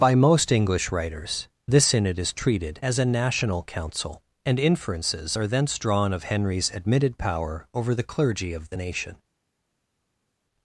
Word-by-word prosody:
By 130 -1 +7
most 150 +4 +6
English 100 -7 +2
writers 80 -3 -4 0.2
this 140 +3 +7
synod 100 -9 +3
is 90 - -1
treated 85 - -2
as 130 0 0
a - - +3
National 120 -7 0
Council, 80 -3 -7 0.2
and 130 -2 +2
inferences 105 - 0
are 110 -1 -1
thence 135 +6 0
drawn 100 -3 +1
of 90 -3 -6
Henry's 95 -3 0
admitted 120 +6 0
power 80 -1 -5
over 120 0 -1
the 120 -1 -4
clergy 100 - -1
of 80 -1 -10
the 95 - -9
nation. 90 -1 -6
105 Hz, 150 wpm, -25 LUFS, 90-130 Hz, 0.2 s, By